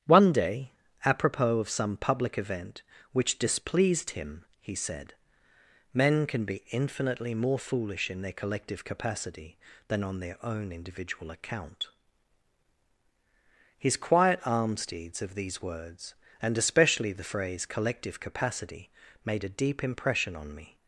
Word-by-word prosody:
One 185 +4 +12
day, 135 -5 0 0.3
apropos 130 -4 +4
of 110 - -2
some 105 -3 0
public 120 +3 0
event 95 -3 -5 0.3
which 125 -1 +3
displeased 170 +8 +3
him, 75 +2 -10
he - - -9
said, - - -5 0.8
"Men 145 +4 +5
can 135 -6 -2
be 100 -1 -5
infinitely 125 -2 -1
more 130 +4 +1
foolish 110 -9 -2
in 95 0 -7
their 95 -1 -6
collective 100 +2 -5
capacity 80 +4 -6 0.3
than 105 -2 0
on 95 -1 -5
their 85 0 -10
own 110 -4 -4
individual 85 -1 -9
account." 80 - -7 1.9
His 135 -1 +2
quiet 180 +2 +6
almsdeeds 110 -8 -2
of 100 -2 -7
these 95 -3 -5
words 85 -1 -9 0.3
and 115 +1 0
especially 115 -2 +6
the 95 - -10
phrase 95 -4 -3
"collective 115 +2 -3
capacity" - - -5 0.3
made 105 -2 -2
a 95 0 -7
deep 140 +1 0
impression 125 -8 0
on 75 -1 -11
me. - - -17
110 Hz, 130 wpm, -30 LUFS, 95-130 Hz, 1.9 s, One